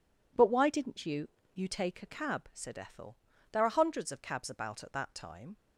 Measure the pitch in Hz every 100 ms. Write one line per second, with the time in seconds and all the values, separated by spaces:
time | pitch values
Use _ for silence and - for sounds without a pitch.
0 | _ _ _ - 220 247 294 294 269 -
1 | 170 147 151 _ _ - 185 - 180 -
2 | - - 302 165 - - - 110 95 -
3 | 85 - _ _ _ 214 220 311 320 262
4 | 175 135 - 135 - - 110 104 - 139
5 | - - 87 85 131 214 _